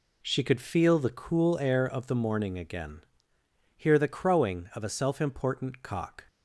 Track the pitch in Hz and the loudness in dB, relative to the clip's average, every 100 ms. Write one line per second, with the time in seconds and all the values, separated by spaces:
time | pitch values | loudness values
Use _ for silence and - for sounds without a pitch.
0 | _ _ - - 123 117 - 165 170 165 | _ _ -4 -2 2 0 2 2 4 4
1 | 127 - - 165 170 170 139 131 127 131 | 2 -4 -2 2 2 2 2 2 0 -4
2 | - 123 113 107 101 90 85 87 78 76 | -2 -2 0 0 -2 -4 -8 -8 -8 -12
3 | _ _ _ _ _ _ _ _ 156 151 | _ _ _ _ _ _ _ _ 4 4
4 | 143 - 185 175 110 90 90 - 104 - | 4 0 2 4 2 -2 -8 -8 -6 -2
5 | 135 - 151 127 127 - 131 127 - 95 | -4 -2 -4 -2 -4 -4 -8 -10 -8 -8
6 | 78 - - _ | -8 -14 -20 _